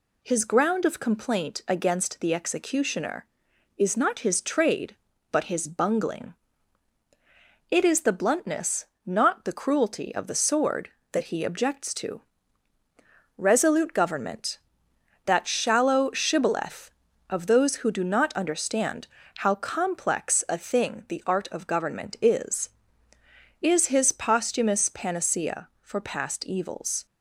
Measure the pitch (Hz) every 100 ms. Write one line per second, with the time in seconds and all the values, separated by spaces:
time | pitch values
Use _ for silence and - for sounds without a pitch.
0 | _ _ - 247 220 220 302 370 349 -
1 | 247 214 - 214 147 - - 185 185 180
2 | - - 170 165 - 156 - 269 277 -
3 | 151 - _ _ _ _ _ - 202 226
4 | 330 480 214 - - - 320 160 - _
5 | _ _ _ 156 - 170 151 165 180 220
6 | - - - - _ _ _ _ _ _
7 | _ _ _ _ _ _ _ 339 349 311
8 | 233 180 196 330 196 151 175 - - _
9 | - 185 302 - - - - 285 208 -
10 | - - - - - 302 285 - - _
11 | _ 170 170 165 160 175 254 285 - -
12 | - - _ _ _ _ _ _ _ _
13 | _ _ _ - 185 247 320 311 320 -
14 | 175 156 110 - - - _ _ _ _
15 | _ _ - 180 - - 240 226 262 269
16 | 269 - - 311 247 - - - - _
17 | _ _ _ 185 175 240 277 - 233 196
18 | 180 208 302 - 185 156 - 220 185 -
19 | - - - - 196 202 - 320 370 359
20 | - - - - - 165 - 247 208 -
21 | - 165 - 185 - 170 - 170 160 -
22 | - - 226 202 - - - _ _ _
23 | _ _ _ - - _ 302 349 - 269
24 | 262 - - 233 226 - 226 202 - -
25 | 185 175 - 180 160 - - _ - 202
26 | 208 143 139 - - 185 170 - - -
27 | - _